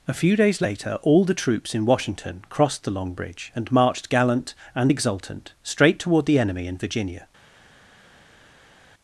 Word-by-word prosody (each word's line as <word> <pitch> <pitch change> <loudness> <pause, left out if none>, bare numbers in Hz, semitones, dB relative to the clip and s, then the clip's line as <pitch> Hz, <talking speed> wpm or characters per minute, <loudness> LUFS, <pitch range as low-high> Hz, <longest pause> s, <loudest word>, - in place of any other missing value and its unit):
A 135 - -2
few 170 +8 +2
days 205 -4 +3
later, 100 - -3
all 165 +5 +6
the 190 +1 0
troops 120 -1 -2
in 110 -1 -1
Washington 105 -7 -1
crossed 150 -2 0
the - - -3
Long 95 -2 -6
Bridge 85 0 -11
and 115 -1 -7
marched, 125 +2 +2
gallant 125 -2 +1 0.2
and 130 +2 +2
exultant, 110 -10 -3
straight 150 +6 +3
toward 165 -4 +2
the 145 -2 +4
enemy 90 -6 -2
in 90 0 -8
Virginia. 95 -3 -6
125 Hz, 160 wpm, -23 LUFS, 100-150 Hz, 0.2 s, all